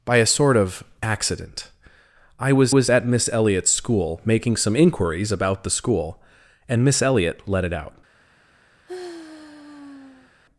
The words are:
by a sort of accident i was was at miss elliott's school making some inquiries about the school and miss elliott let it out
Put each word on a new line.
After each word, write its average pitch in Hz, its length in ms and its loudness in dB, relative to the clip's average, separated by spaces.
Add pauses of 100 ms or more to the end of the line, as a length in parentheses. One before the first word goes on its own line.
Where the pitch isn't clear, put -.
by 120 120 2
a 117 80 6
sort 139 320 2
of 95 260 0 (200)
accident - 640 -6 (720)
i 135 140 0
was 135 200 4
was 131 200 2
at 120 180 2
miss 120 260 0
elliott's 110 400 2
school 85 520 -2
making 113 320 0
some 107 200 -2
inquiries 104 560 2
about 95 320 -4
the 90 60 -6
school 85 520 -4 (460)
and 117 160 0
miss 135 180 2
elliott 117 460 0
let 95 160 -2
it 85 100 -4
out 73 220 -12 (2500)